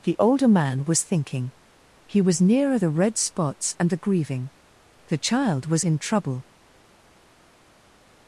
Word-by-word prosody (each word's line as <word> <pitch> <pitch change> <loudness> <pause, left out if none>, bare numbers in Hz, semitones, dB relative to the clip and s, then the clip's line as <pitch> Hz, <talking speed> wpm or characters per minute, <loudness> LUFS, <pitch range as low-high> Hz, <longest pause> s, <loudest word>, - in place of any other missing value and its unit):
The 170 - -1
older 265 +4 +4
man 140 - +3
was 165 -1 +2
thinking. 135 -8 -4 0.6
He 205 -1 +2
was 185 -2 +2
nearer 255 +7 +3
the 180 -7 0
red 190 +9 0
spots 155 -8 -1
and 175 0 +2
the 185 - -1
grieving. 145 -9 -3 0.6
The 160 - -3
child 210 - -1
was 160 0 +1
in 160 -3 +1
trouble. 145 - -4
175 Hz, 140 wpm, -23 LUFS, 145-210 Hz, 0.6 s, older